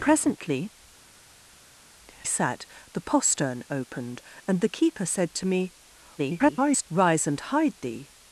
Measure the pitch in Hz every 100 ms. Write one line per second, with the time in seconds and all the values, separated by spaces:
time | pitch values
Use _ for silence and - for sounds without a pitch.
0 | - 311 - - - 131 202 - - -
1 | - - - - - - - - - -
2 | - - - - 151 123 - - - 180
3 | - 285 - - 139 123 - 143 127 -
4 | 120 123 - - - 185 214 - 330 -
5 | 180 - 175 - 190 185 185 - - -
6 | - - 139 165 285 285 285 269 - 165
7 | 180 160 - 143 - 285 311 - 127 113
8 | 143 - -